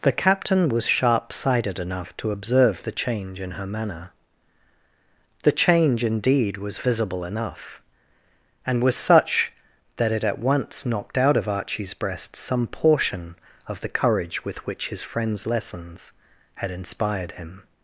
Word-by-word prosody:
The 140 - +5
captain 190 +1 +2
was 115 -2 0
sharp 120 -2 +2
sighted 120 -8 +2
enough 90 -2 -7
to 110 - -3
observe 105 0 +2
the - - -5
change 95 -6 -4
in 90 -1 -7
her 95 +1 -7
manner. 100 -4 -7 1.3
The - - +6
change, 155 -9 +3
indeed, 110 0 +1
was 100 +1 -5
visible 110 -8 -1
enough, 110 +5 -7 0.8
and 125 -2 0
was 130 -1 +4
such - - +5 0.5
that 115 -2 +1
it 110 - -2
at - - 0
once 135 +2 0
knocked 115 +1 -3
out 140 +3 +4
of 105 - 0
Archie's 100 0 -3
breast - - -2
some 125 -2 +2
portion 95 - +1 0.3
of - - -8
the - - -5
courage - - 0
with - - -8
which - - -5
his - - -3
friend's 110 -3 -3
lessons 90 -7 -5 0.4
had 95 - -6
inspired 95 0 -1
him. 90 +3 -14
110 Hz, 150 wpm, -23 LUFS, 95-125 Hz, 1.3 s, The